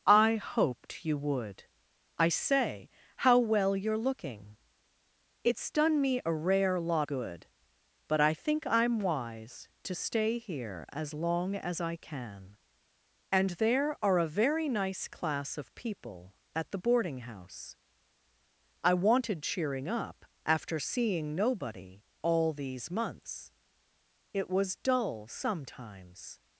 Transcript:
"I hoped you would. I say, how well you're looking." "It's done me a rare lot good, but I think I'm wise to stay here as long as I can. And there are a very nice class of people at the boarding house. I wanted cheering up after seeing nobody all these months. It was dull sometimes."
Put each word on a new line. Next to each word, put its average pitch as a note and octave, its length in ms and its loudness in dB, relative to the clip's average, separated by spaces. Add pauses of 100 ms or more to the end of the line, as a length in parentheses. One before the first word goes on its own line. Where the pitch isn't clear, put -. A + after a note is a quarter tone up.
"I A3 320 8
hoped - 680 -2
you D3+ 140 2
would. C3 460 -2 (520)
I E3+ 120 4
say, E3+ 600 -2 (280)
how B3 200 6
well G#3 400 2
you're G#3+ 220 -2
looking." A#2 580 -6 (840)
"It's - 260 0
done D4+ 320 4
me C4 240 2
a E3+ 80 2
rare F#3 460 2
lot E3 280 0
good, G#2+ 400 -4 (600)
but D3+ 140 2
I D#3 140 6
think D4+ 320 -2
I'm A#3 320 4
wise A#2 720 -2 (160)
to F3+ 100 -4
stay A3 420 0
here A#2 560 -4
as D3+ 220 -6
long F3 400 0
as F3+ 260 -4
I E3 160 -2
can. G#2 640 -10 (720)
And F#3+ 180 2
there C4 540 2
are F#3 140 4
a E3 80 2
very C#4+ 420 0
nice G3 400 -4
class C#3+ 480 -4
of - 180 -10
people G2+ 600 -10 (180)
at D#3+ 160 -2
the F#3+ 80 -4
boarding G3 420 0
house. G#2 560 -12 (1080)
I F3+ 80 6
wanted F#3+ 500 2
cheering C#3+ 460 -2
up F3+ 380 -6 (180)
after D#3+ 340 0
seeing E3 560 -2
nobody A2+ 720 -4 (160)
all D#3+ 320 2
these C3+ 380 -6
months. F3 600 -6 (840)
It G3 160 -2
was F#3+ 260 0
dull F3 500 0
sometimes." A2+ 1120 -8 (180)